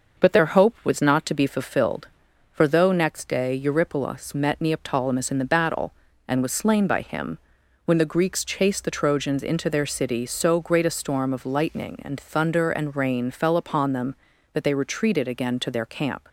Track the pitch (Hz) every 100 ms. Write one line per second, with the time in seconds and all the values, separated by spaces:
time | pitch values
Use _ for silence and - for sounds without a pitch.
0 | _ _ - - 160 196 208 - - 135
1 | 147 151 - 147 139 - - 143 107 -
2 | - _ _ _ _ - 156 160 185 180
3 | 156 - - 131 127 131 143 147 170 147
4 | 123 135 - 143 143 - 160 156 - 139
5 | 131 127 - 139 131 165 165 - 85 _
6 | _ _ - 127 127 - 214 214 196 -
7 | - 76 67 - _ _ _ _ - 170
8 | 156 170 185 - - - 196 196 - -
9 | 147 143 143 139 - 165 165 151 143 -
10 | 131 120 123 - 170 170 160 170 165 -
11 | - 139 131 131 131 135 165 - - -
12 | - 139 - 156 160 170 165 - 151 139
13 | 131 127 123 - 160 170 - 156 139 127
14 | 127 - _ _ _ 156 147 139 135 -
15 | 226 160 127 123 123 123 - 120 113 -
16 | 143 82 _